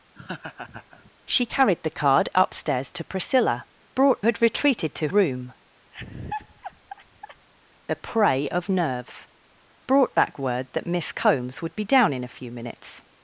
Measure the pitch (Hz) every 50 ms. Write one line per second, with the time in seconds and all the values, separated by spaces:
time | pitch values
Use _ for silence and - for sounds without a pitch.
0 | _ _ _ - - - 175 - - - - - 117 - - 113 - _ - -
1 | _ - _ _ _ - - - 247 - - - 269 226 175 - - 160 _ -
2 | 151 139 135 143 202 - - 185 185 - - - - - 135 127 135 - _ -
3 | 160 _ - 190 - - - 254 220 143 117 123 - _ _ _ _ _ _ -
4 | 269 277 262 - - 226 220 - 233 226 - - - 285 - - - 151 _ -
5 | 160 143 170 208 190 147 127 127 127 127 - _ _ _ _ _ _ _ _ -
6 | - - - - - - 855 855 - _ _ _ - - - _ _ _ 784 -
7 | - _ _ _ - - - _ _ _ _ _ _ _ _ _ _ - 160 -
8 | - - - 226 214 160 131 135 147 - - 175 170 - 190 185 170 139 127 123
9 | 123 - - - - _ _ _ _ _ _ _ _ _ _ _ _ - 269 277
10 | 254 - _ 170 139 - - - 135 127 123 123 131 - - - - - 175 175
11 | 147 - - - - 226 160 127 123 127 - - 165 160 _ - 208 - 277 262
12 | 226 165 139 127 127 123 - - 135 117 120 123 117 123 - _ - - - -
13 | _ _ _ _